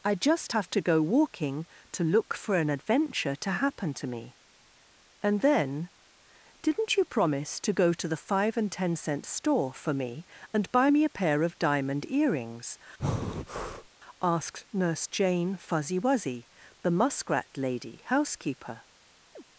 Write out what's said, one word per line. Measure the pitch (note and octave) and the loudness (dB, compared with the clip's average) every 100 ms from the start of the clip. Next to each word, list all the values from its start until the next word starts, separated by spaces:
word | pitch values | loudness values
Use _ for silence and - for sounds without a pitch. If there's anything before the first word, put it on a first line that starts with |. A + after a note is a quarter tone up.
"I | G#3 | 0
just | G3 C#4 E4 - | 2 2 2 2
have | A3+ - | -2 0
to | - | 0
go | - D#3+ | 2 2
walking | D#3 B3+ D#4 - C#3+ C#3 E3 - - | 4 4 2 0 -4 -4 -8 -14 -14
to | - | -2
look | E3 G3+ - | 2 2 0
for | - - | -8 0
an | F#3 D3+ | 2 2
adventure | C#3+ - B3 D#4 - D3 C#3 | -2 0 2 2 -2 -4 -4
to | G3 | -4
happen | F3 C#4 - F3 | -2 -2 -2 -6
to | C#3 C3 | -4 -6
me, | A#2+ A#2+ - - - - - - - - _ | -8 -10 -18 -20 -20 -20 -20 -20 -20 -20 _
and | G#3 G3+ | 0 2
then" | C#4 C4+ C3+ C#3 F3 _ - - - - - - | 4 4 2 -4 -8 _ -20 -20 -20 -20 -20 -4
"Didn't | D#4 D#4 A4 | -2 0 0
you | - | 0
promise | F4+ A#3+ E3 C#3 D3 - | 2 2 2 2 -2 -2
to | - | 0
go | F#3 F3 | 4 4
to | E3+ D#3+ | 2 -2
the | D#3 | -4
five | - G3 G#3+ A3+ | 0 0 2 0
and | G#3 | -2
ten | - F#3 | -2 0
cent | E3+ - C#3+ | 0 0 -2
store | - - D4+ C4 C3+ | -4 -2 0 2 0
for | - - | -2 -2
me, | C#3 B2+ B2 - - - | -2 -2 -6 -14 -20 -4
and | G#3+ G3 | -2 2
buy | B3 C#4 | 4 6
me | D4 | 4
a | D4+ | 2
pair | - F3 D3 | 2 2 4
of | E3+ - | 2 0
diamond | D#3+ C#3+ C3+ C#3+ - | 2 2 0 -2 -2
earrings?" | C4 D4+ D3+ A2+ A#2 - - - - - - - - - - - - - - - - | 0 2 0 -4 -8 -8 -8 -12 -6 -4 -2 -4 -6 -8 -10 -10 -12 -18 -20 -20 -2
asked | F3+ E3 - - - | 0 0 -2 -10 -6
Nurse | G3 F3+ D#3+ - | -2 0 0 -4
Jane | - F#3+ F3+ F3 F#3+ | 0 2 2 0 -4
Fuzzy | - D#3+ D3 F#3 | -2 -2 0 0
Wuzzy, | B3 C4 - B2 - - - - | 2 0 0 -6 -12 -20 -20 -4
the | F#3 | 0
muskrat | E3+ C4 - - C#3+ - - | 2 2 0 0 -2 -2 -4
lady | C3 B2 A2+ - | -4 -4 -8 -16
housekeeper. | - C4+ D4 - D#3 C3 - A#2 - _ - - - - - | -2 0 0 -4 -6 -8 -10 -14 -18 _ -20 -20 -20 -20 -20